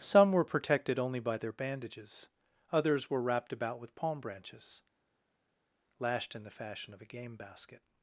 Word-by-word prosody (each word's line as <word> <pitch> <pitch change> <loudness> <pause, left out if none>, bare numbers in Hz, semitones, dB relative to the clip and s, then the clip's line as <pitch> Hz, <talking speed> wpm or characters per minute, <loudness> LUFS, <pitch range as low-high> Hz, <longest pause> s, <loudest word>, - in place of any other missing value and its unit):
Some 200 -1 +10
were 180 -2 +6
protected 145 -4 +2
only 125 0 0
by 115 -1 -1
their 110 0 -5
bandages; 120 -5 -6 0.4
others 150 -4 +4
were 135 -2 +1
wrapped 120 0 0
about 120 0 -3
with 120 0 -14
palm 160 +2 -2
branches, 100 -8 -9 1.2
lashed 120 0 -1
in 115 - -10
the 105 - -14
fashion 105 -1 -9
of 100 - -19
a - - -15
game 120 +1 -11
basket. 100 -4 -10
120 Hz, 165 wpm, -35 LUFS, 110-135 Hz, 1.2 s, Some